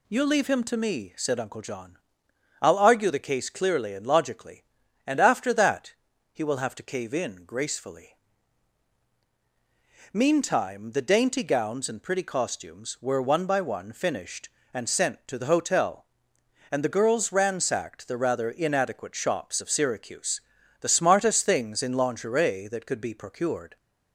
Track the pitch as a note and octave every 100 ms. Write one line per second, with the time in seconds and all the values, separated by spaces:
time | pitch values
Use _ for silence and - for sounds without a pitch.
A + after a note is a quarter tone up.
0 | _ G#3+ C#4+ D4 C4+ C4 A#3 A3+ A3 D3+
1 | F#2+ - - B2 G#2+ A2 G#2 G2 F#2 F2
2 | _ _ _ _ _ _ C#3+ G3 G#3 A#3+
3 | G3+ C#3 - C3 - - F#3+ D#3+ G#2+ G2
4 | A2 D#3+ C#3+ - F2+ F2+ _ _ _ _
5 | - C3+ G3+ B3 B3+ A3+ F#3 F2+ - _
6 | _ _ _ - D3+ C3+ C3 - - C3
7 | A2+ D3 D#3+ F2+ F2 A#2+ D3 - G#2 E2+
8 | E2+ _ _ _ _ _ _ _ _ _
9 | _ _ _ _ _ _ _ _ _ _
10 | - F#3+ C#4 D4+ - C3+ F#2+ G2 A2 C#3
11 | B2+ G#3 B3+ C4 E3 C3 G#2+ B2 B2+ A2
12 | - F#3 - C3+ A2+ - E2+ E2+ A2+ -
13 | B2 C3+ B2+ D#3 F#3 G3 E3 G2 G2 -
14 | F3+ A#2 E2+ - - _ _ B2+ A#2 -
15 | E3+ - - B2 B2 E3+ - F3+ G#2 -
16 | _ _ _ _ _ _ _ C#3+ C#3+ F#3
17 | A3 A3+ A3 F#3 G3 F#3+ - G#2+ D#2+ -
18 | - B2 B2+ A#2+ A#2 C3+ D#3 C#3+ B2 G#2+
19 | F#2+ - - F#2+ - - G2+ - C#3+ G#2+
20 | - - - - _ _ _ _ B2 -
21 | E3+ G3 A3+ - - E3 A2 G#2+ B2+ B2+
22 | B2+ A#2 A#2 B2+ E3 F#2+ G#2 A2+ - B2
23 | A#2 G#2+ G2 - E3 G2 E2 - _ _
24 | _